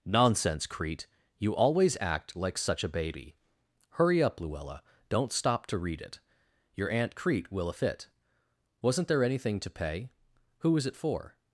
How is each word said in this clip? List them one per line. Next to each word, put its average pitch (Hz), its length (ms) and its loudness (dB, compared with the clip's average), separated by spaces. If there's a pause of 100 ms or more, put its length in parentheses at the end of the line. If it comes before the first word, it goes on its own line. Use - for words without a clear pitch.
"Nonsense, 101 600 4
Crete, - 420 -6 (300)
you 104 180 0
always 160 440 4
act 82 360 -4
like 90 220 -4
such - 260 -2
a 92 60 -2
baby. 80 460 -6 (560)
Hurry 170 300 4
up, 131 180 0
Luella. 71 440 -8 (260)
Don't 120 240 0
stop - 340 0
to 107 100 -2
read 85 240 -4
it. - 180 -14 (540)
Your 95 160 -2
aunt 117 260 -2
Crete - 360 -2
will 90 180 -2
a 80 40 -6
fit. - 360 -2 (760)
Wasn't 131 260 2
there 143 160 4
anything 120 360 0
to 90 100 -8
pay? 85 400 -6 (500)
Who 165 160 2
is 139 100 0
it - 100 -4
for?" - 400 -4 (180)